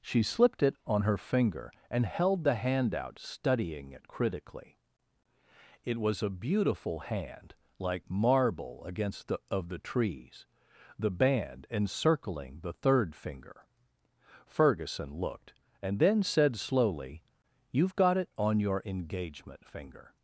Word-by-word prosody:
she 120 -3 +2
slipped 230 - +4
it 140 - +5
on 105 -1 +1
her 105 -1 +2
finger 120 -6 0 0.2
and 120 0 +1
held 180 - +1
the 145 -3 +5
hand 125 +2 0
out - - -6
studying 80 - -2
it 65 - -19
critically. - - -5 1.1
It 120 -1 -2
was 110 -3 -1
a 105 - 0
beautiful 115 - -1
hand, - - -7 0.2
like 90 -2 -4
marble 115 - +2
against 100 +2 -5
the - - -2
of 95 -3 -3
the 90 - -6
trees, 100 - -4 0.5
the 105 0 0
band 130 +6 +1
encircling 95 - 0
the 85 0 -6
third 125 - +3
finger. 65 -3 -13 0.8
Ferguson 70 +1 +1
looked 90 - -7 0.3
and 100 +1 -3
then 210 +1 +6
said 150 - +3
slowly: 85 - 0 0.5
"You've 175 +9 +2
got 185 -1 +5
it 185 - -1
on 105 0 +2
your 100 -2 0
engagement 90 -4 -8
finger." - - -15
105 Hz, 135 wpm, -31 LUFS, 90-130 Hz, 1.1 s, then